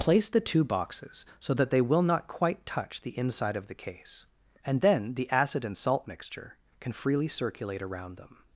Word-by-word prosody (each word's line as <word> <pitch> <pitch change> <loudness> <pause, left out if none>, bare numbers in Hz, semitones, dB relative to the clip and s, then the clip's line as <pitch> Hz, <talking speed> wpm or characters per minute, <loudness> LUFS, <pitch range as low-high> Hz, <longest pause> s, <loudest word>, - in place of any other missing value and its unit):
Place 210 +6 +5
the 230 0 +4
two 160 -5 +3
boxes 145 - -2
so - - +1
that 140 -2 +2
they 130 - +5
will 145 +7 +5
not 170 -1 +2
quite 175 +3 -1
touch - - -6
the 125 - -9
inside 120 -4 -1
of 100 -1 -6
the - - -12
case, - - -9 0.4
and 135 -1 0
then 175 - +4
the 130 0 -4
acid 140 +1 +3
and 100 -4 -5
salt - - +1
mixture - - -12 0.2
can 125 - -6
freely 140 +6 0
circulate 105 -8 -3
around 90 -1 -9
them. - - -21
130 Hz, 195 wpm, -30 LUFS, 110-160 Hz, 0.4 s, Place